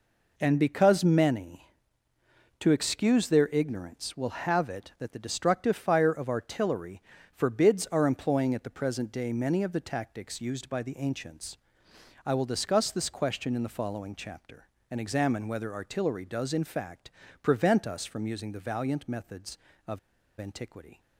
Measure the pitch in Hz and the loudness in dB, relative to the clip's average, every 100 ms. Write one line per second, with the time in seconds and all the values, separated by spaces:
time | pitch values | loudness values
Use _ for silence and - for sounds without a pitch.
0 | _ _ _ _ 147 143 147 - 196 196 | _ _ _ _ 2 4 2 6 6 8
1 | 175 160 156 117 85 87 _ _ _ _ | 6 6 4 2 -6 -18 _ _ _ _
2 | _ _ _ _ _ _ 170 147 - - | _ _ _ _ _ _ 4 4 2 0
3 | 214 247 - 156 147 151 151 104 87 - | 4 4 6 4 4 0 -2 -4 -8 -12
4 | - - 123 - 170 175 139 92 - _ | -12 -6 -6 -4 0 0 0 -8 -12 _
5 | 127 113 113 - 175 185 233 208 - 160 | -10 -10 -8 -2 0 2 0 0 2 4
6 | 160 156 127 117 - - 208 113 87 98 | 4 2 -4 -4 -4 -2 -2 -2 -6 -14
7 | _ - - _ 135 113 180 196 - 160 | _ -20 -20 _ -2 6 6 6 -2 2
8 | 147 127 - 139 131 127 120 - 135 120 | 2 2 0 2 2 -2 -6 -4 -4 -2
9 | 113 127 120 117 131 175 196 170 - 123 | -4 -4 -4 -2 0 0 0 -4 -4 -8
10 | 113 - 95 - 117 131 - 131 120 131 | -8 -14 -12 -8 -6 -8 -6 -6 -6 -4
11 | 139 131 85 78 - - _ _ _ - | -4 -4 -8 -14 -16 -16 _ _ _ -20
12 | - - - 135 127 117 - 202 220 180 | -20 -10 -4 -2 -2 -4 0 0 0 -4
13 | - - 139 - 135 123 117 - 107 104 | -6 -4 -4 -2 -4 -2 -4 -6 -6 -6
14 | 98 101 107 78 - - _ _ _ 120 | -10 -12 -14 -14 -20 -20 _ _ _ -8
15 | 107 139 143 110 107 113 110 101 98 - | -4 0 2 0 -4 -6 -6 -10 -8 -4
16 | 180 101 92 113 131 160 156 139 92 87 | -2 -4 -8 -6 -2 -2 -2 -6 -8 -14
17 | - _ - - - 127 175 220 - 87 | -20 _ -20 -4 0 4 4 4 0 -8
18 | - 110 110 110 107 101 107 110 131 147 | -8 -6 -6 -6 -8 -10 -6 -4 -2 -4
19 | - 117 - 95 98 - _ _ - 104 | -6 -10 -10 -14 -14 -18 _ _ -12 -12
20 | _ _ _ - 101 - 120 98 78 - | _ _ _ -14 -14 -12 -14 -14 -20 -20
21 | _ | _